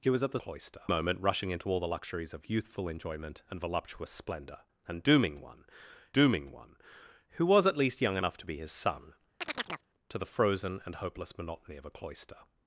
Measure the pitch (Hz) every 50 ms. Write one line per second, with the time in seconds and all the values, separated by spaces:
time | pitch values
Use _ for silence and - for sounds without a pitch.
0 | - 131 127 123 135 131 - 123 - - 78 71 - - - - - - 87 82
1 | 80 87 90 - 92 98 95 - - 95 90 87 - 101 92 90 87 85 85 80
2 | - - - 85 82 80 - 80 - - 110 110 101 - - - 95 85 80 80
3 | - 85 80 78 78 76 76 - _ _ - 87 87 85 87 85 - - - -
4 | 82 - - - - - 85 78 71 - 71 - _ _ _ _ _ - 85 85
5 | - 139 151 143 113 80 73 73 - - - - - _ - - - - - -
6 | - _ - 135 143 135 107 78 71 - - - 113 - - _ - - - -
7 | - - - _ _ _ - - 165 175 196 208 175 190 160 147 139 131 - -
8 | 131 104 95 95 90 87 - - - 85 78 73 80 78 - - - - 76 67
9 | 62 - - _ _ _ _ _ - - - - - - 160 - _ _ _ _
10 | _ _ - 101 92 - - - 113 101 98 95 - 92 92 98 - - 85 -
11 | 98 90 _ 90 85 - - - 87 82 82 - _ - 76 73 71 73 _ -
12 | - 78 - - - - - - - _ _ _ _